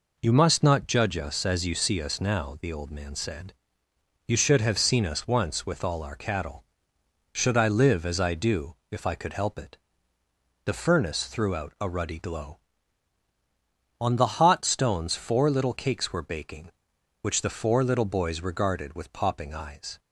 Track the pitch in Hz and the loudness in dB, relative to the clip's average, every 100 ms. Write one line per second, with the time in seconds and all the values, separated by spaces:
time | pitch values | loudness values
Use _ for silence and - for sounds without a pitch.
0 | _ _ 117 123 165 - 147 139 - 123 | _ _ 4 6 6 6 6 4 2 2
1 | 107 85 76 - 98 90 87 82 - 92 | 2 0 -6 -4 0 0 0 -2 -2 -2
2 | 71 - 98 101 71 76 85 78 71 73 | -4 -2 0 -2 -4 -8 -8 -8 -8 -10
3 | 71 73 - 82 92 _ _ _ _ _ | -10 -8 -8 -10 -14 _ _ _ _ _
4 | _ _ - 120 - 143 113 98 - 123 | _ _ -2 0 4 4 4 2 2 2
5 | 90 76 - 120 85 - - 87 95 85 | 0 -4 0 0 0 -4 -6 -4 -4 -4
6 | 73 73 - 98 80 - _ _ _ _ | -8 -8 -6 -4 -6 -12 _ _ _ _
7 | _ _ _ - 127 117 110 104 139 92 | _ _ _ -2 2 4 4 4 4 4
8 | 87 87 90 85 113 95 80 - _ 107 | 0 0 0 0 0 0 -4 -16 _ -6
9 | 92 82 120 107 104 - - - _ _ | -6 -4 -8 -4 -4 -6 -16 -20 _ _
10 | _ _ _ _ _ _ - - - 170 | _ _ _ _ _ _ -6 -2 2 2
11 | 85 - - - 104 85 73 _ 101 87 | 2 -4 -6 -2 -2 -2 -6 _ -4 -2
12 | 85 82 87 82 73 - _ _ _ _ | -4 -6 -6 -8 -8 -16 _ _ _ _
13 | _ _ _ _ _ _ _ _ _ _ | _ _ _ _ _ _ _ _ _ _
14 | 120 120 127 - 165 185 - - 127 90 | 0 4 4 8 6 6 0 0 0 0
15 | 82 - - 117 151 135 131 - 139 117 | -2 -6 0 2 2 2 -2 -2 -4 -4
16 | - 90 73 80 73 76 85 _ _ _ | -4 -6 -6 -8 -8 -14 -16 _ _ _
17 | _ _ 104 - 101 - 113 120 127 127 | _ _ -4 -2 -4 -2 2 2 2 0
18 | 104 98 85 82 90 87 98 87 73 85 | 0 0 -2 -2 -6 -2 -2 -2 -6 -10
19 | - - 98 - 73 80 80 73 - - | -12 -2 -2 -2 -10 -10 -12 -12 -16 -16
20 | _ | _